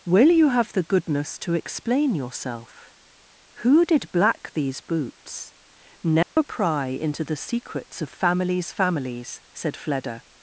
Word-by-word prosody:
"Will 200 - +7
you 325 -3 +7
have 240 -3 +1
the 190 - +2
goodness 160 -5 -1
to 170 - -3
explain 245 - 0
yourself? 125 -4 -8 0.7
Who 295 +8 +7
did 320 -4 +2
black 205 +6 +2
these 140 -3 -2
boots?" 160 -7 -6 0.5
"Never 165 - +3
pry 155 - -1
into 150 +4 -3
the 155 - -3
secrets 235 - -6
of - - -4
families 180 -1 0
families," 130 -10 -2
said 155 -3 -5
Fleda. 130 -6 -5
170 Hz, 130 wpm, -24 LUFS, 145-225 Hz, 0.7 s, Will